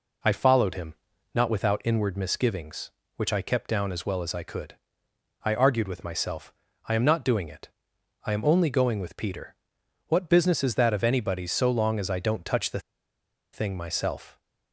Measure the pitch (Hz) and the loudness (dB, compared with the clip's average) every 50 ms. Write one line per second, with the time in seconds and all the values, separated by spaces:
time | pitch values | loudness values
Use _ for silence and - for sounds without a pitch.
0 | _ _ _ _ - 110 101 - - 131 131 131 110 95 85 92 82 80 - _ | _ _ _ _ 0 0 0 4 4 6 6 6 4 2 0 -4 -8 -8 -12 _
1 | _ _ _ _ _ _ _ 120 120 92 110 98 - 104 101 - - 117 113 110 | _ _ _ _ _ _ _ 0 2 2 0 0 2 0 0 0 0 0 0 2
2 | 104 101 90 98 95 90 - - 127 117 98 87 78 78 - - - - _ _ | 0 0 -2 -2 -4 -4 -2 0 0 0 0 -2 -8 -8 -12 -14 -14 -14 _ _
3 | _ _ _ - 110 - 107 98 - - 127 117 - - 113 101 101 98 90 87 | _ _ _ -4 -2 -2 -2 -4 -2 -2 -2 -2 0 -2 -2 0 0 -2 -4 -4
4 | - 101 95 92 87 82 - 90 85 - - 92 78 - - _ _ _ _ _ | -4 -4 -2 -2 -4 -4 -6 -8 -8 -8 -8 -8 -8 -8 -16 _ _ _ _ _
5 | _ _ _ _ _ _ _ _ - 107 107 - 131 139 123 113 98 92 90 - | _ _ _ _ _ _ _ _ -4 -2 2 4 4 4 4 2 -2 -2 -6 -8
6 | - 85 82 - - - 85 78 - - _ _ _ _ _ _ _ - 113 113 | -8 -8 -6 -4 -4 -4 -6 -8 -10 -16 _ _ _ _ _ _ _ -2 0 2
7 | 120 143 160 160 120 135 117 104 85 76 78 - - - _ _ _ _ _ _ | 4 2 2 2 2 0 0 0 -2 -6 -12 -16 -18 -20 _ _ _ _ _ _
8 | _ _ _ _ _ 110 107 104 110 147 165 185 180 147 120 135 131 123 113 104 | _ _ _ _ _ -4 -2 0 2 2 4 4 2 2 2 2 2 2 0 -2
9 | 92 85 - - - 101 92 73 71 - _ _ _ _ _ _ _ _ _ _ | -4 -6 -6 -4 -4 -4 -4 -6 -12 -14 _ _ _ _ _ _ _ _ _ _
10 | _ _ 160 185 185 - 170 175 165 180 170 - - 131 110 - 120 117 107 98 | _ _ 0 0 2 4 4 4 4 4 0 2 0 0 2 2 2 2 2 2
11 | 117 117 131 131 107 101 92 92 90 87 - - 127 123 123 117 107 110 110 107 | 2 2 2 2 0 -2 -2 -2 -4 -6 -2 0 0 2 2 2 2 2 0 0
12 | 95 87 95 92 90 113 110 - - - - 120 - - - 98 - _ _ _ | -2 -2 -2 -2 0 -2 -2 -2 -2 -2 -2 -2 -2 -4 -6 -6 -8 _ _ _
13 | _ _ _ _ _ _ _ _ _ _ _ - 110 101 95 90 85 82 - - | _ _ _ _ _ _ _ _ _ _ _ -4 -4 -4 -2 -4 -6 -6 -4 -2
14 | - 92 71 - - - - _ _ _ _ _ _ _ | -2 -4 -4 -6 -12 -20 -20 _ _ _ _ _ _ _